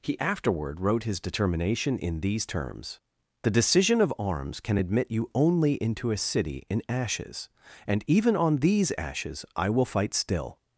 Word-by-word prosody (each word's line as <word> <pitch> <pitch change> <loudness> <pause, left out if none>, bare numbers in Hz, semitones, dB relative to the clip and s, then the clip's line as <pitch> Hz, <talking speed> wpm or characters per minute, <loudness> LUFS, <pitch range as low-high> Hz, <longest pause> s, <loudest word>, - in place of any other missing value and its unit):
He - - -4
afterward 75 +1 -1
wrote 105 +4 +1
his 105 -6 -3
determination 95 - -1
in 85 -5 -5
these 105 +2 -1
terms, 75 -11 -7 0.4
"The - - +2
decision 185 - +5
of 205 - +3
arms 80 -10 -5
can 105 -3 -1
admit 100 +6 0
you 115 +1 -2
only 150 +1 +4
into 115 +1 -2
a 105 - 0
city 70 -7 -2
in 110 +4 -2
ashes, 125 -4 -4 0.4
and 105 +1 -1
even 215 +7 +4
on 165 -3 +3
these 185 +6 +3
ashes - - -6
I 95 +4 0
will 125 +4 +3
fight 105 -2 -2
still!" - - -2
110 Hz, 165 wpm, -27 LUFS, 95-145 Hz, 0.4 s, decision